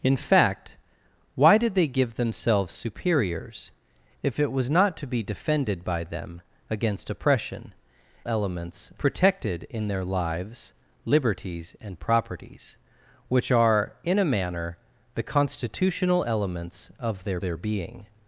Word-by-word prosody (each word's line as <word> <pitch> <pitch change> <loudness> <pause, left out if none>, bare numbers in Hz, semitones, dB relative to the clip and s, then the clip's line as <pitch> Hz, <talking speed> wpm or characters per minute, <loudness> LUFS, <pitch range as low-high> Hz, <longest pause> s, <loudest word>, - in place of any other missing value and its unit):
In 135 +1 +4
fact, - - +3 0.6
why 160 +10 +8
did 230 -3 0
they 180 -4 +4
give 130 -4 0
themselves 110 -5 +1
superiors, 115 - -2 0.5
if - - -1
it 145 -1 +2
was 130 -1 0
not 180 +3 +4
to 145 - -6
be 120 -3 -2
defended 105 - -1
by 85 -2 -2
them 85 +1 -9 0.3
against 110 -2 -2
oppression, - - 0 0.5
elements 95 -7 -3
protected 150 - +2
in 110 -2 -4
their 95 -2 -2
lives, 90 +4 -3 0.3
liberties, 95 - 0
and 95 -6 -10
properties, 115 +6 -2 0.5
which 125 +1 +2
are 115 -3 +4
in 180 +4 +2
a 200 - +5
manner 90 - -2 0.4
the - - 0
constitutional 180 - +1
elements 90 -6 -3
of 110 -6 -4
their 95 -4 -2
their 85 -3 -3
being? 100 +1 -5
110 Hz, 130 wpm, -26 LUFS, 90-140 Hz, 0.6 s, why